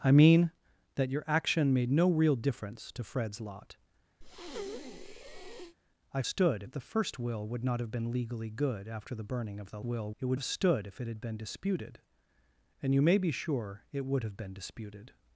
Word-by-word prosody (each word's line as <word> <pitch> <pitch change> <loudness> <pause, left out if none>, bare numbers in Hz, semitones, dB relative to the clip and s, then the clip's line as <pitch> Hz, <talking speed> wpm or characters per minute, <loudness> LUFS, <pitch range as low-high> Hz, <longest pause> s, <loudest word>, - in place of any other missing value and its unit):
"I 135 - +6
mean, 165 +4 +10 0.4
that 130 -1 0
your 145 +2 -1
action 155 -3 +3
made 125 0 +2
no 170 +6 +6
real 160 -4 +5
difference 115 -3 -4
to 120 - -6
Fred's 110 -1 -4
lot. 105 -2 -11 2.4
I 135 - 0
stood 130 - +2
that 120 - -13
the 145 - -6
first 205 - -2
will 115 -3 -4
would 120 +1 -5
not 125 -1 0
have 120 -2 -5
been 115 0 -3
legally 120 -2 -4
good 110 -3 -2
after 110 +2 -8
the 110 -2 -7
burning 105 -2 -5
of 100 -2 -11
the 105 0 -10
will; 115 -3 -4
it 130 - -4
would 130 +1 0
have 130 0 -2
stood 160 - +2
if 100 +5 -11
it 120 - -5
had 115 -2 -7
been 115 -1 -6
disputed, 175 - -5 0.8
and 135 0 +2
you 135 - +5
may 175 +6 +7
be 180 -5 0
sure 115 -8 -4
it 140 -2 -4
would 135 -3 0
have 105 -3 -6
been 95 -4 -8
disputed. 105 +3 -11
120 Hz, 190 wpm, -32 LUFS, 110-140 Hz, 2.4 s, mean